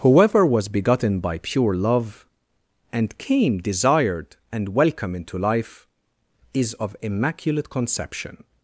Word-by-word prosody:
Whoever 195 - +7
was 115 - +2
begotten 105 0 +1
by 90 -2 -4
pure 110 +2 0
love, 110 +3 -1 0.7
And 110 -2 -2
came 255 - +2
desired 90 0 +1 0.2
and 105 -3 -4
welcome 120 - +1
into 90 0 -9
life, 110 +4 -2 0.7
Is 125 -4 0
of 105 -2 -6
immaculate 145 - -2
conception. 120 -3 -5
115 Hz, 120 wpm, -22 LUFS, 100-130 Hz, 0.7 s, Whoever